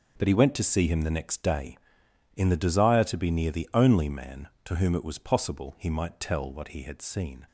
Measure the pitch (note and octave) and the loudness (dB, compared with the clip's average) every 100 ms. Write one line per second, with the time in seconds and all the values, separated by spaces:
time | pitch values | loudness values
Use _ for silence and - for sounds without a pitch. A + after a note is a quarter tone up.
0 | _ - G2+ G2 C#3 C#3 G#2+ G2+ E2+ E2 | _ -2 2 6 4 2 -2 0 2 0
1 | D#2+ D#2+ - - F#2 D2 C2+ - _ _ | 0 -4 -6 -4 -2 -2 -6 -16 _ _
2 | _ _ _ - F#2 E2+ F2+ F2+ A2 A#2 | _ _ _ -2 2 2 2 4 4 4
3 | G#2+ F2+ F2 E2 D#2+ E2 D2+ A#2 B2+ G2+ | 2 -2 0 0 0 -2 -2 4 6 6
4 | D2 C#2 C2 C2+ D2 _ - E2 F#2 E2+ | 2 -6 -10 -14 -16 _ -6 0 0 0
5 | D#2 D#2 - B2 - C#2+ C2+ - E2+ D#2+ | -4 -12 -2 -2 -2 -10 -12 -8 -4 -4
6 | E2+ - - D#2+ C2+ C#2 D2+ D2+ C#2 C#2 | -6 -8 -6 -4 -4 -10 -12 -12 -12 -14
7 | - G#2 D#2+ B1+ - | -10 -8 -8 -10 -18